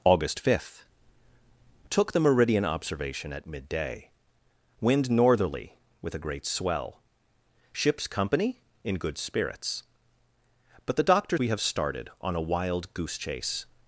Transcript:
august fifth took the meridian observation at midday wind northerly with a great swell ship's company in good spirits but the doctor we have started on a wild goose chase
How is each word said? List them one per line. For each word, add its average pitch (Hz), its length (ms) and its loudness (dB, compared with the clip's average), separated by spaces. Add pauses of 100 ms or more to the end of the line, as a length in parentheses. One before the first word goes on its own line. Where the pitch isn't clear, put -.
august 90 360 4
fifth - 440 -2 (1080)
took - 200 2
the 175 80 2
meridian 120 460 6
observation 76 680 -6
at 71 140 -10
midday 71 640 -8 (720)
wind 127 320 2
northerly 113 640 2 (260)
with 85 140 -8
a 80 80 -8
great 71 240 -8
swell 82 540 -4 (720)
ship's - 360 -2
company 151 500 0 (260)
in 98 120 -2
good 80 240 -4
spirits - 640 -6 (1040)
but 131 80 0
the 151 140 4
doctor 185 280 4
we 127 120 2
have 110 120 0
started 69 480 -4 (140)
on 90 120 -2
a 80 120 -2
wild 87 480 -2
goose 82 240 -6
chase - 480 -8 (200)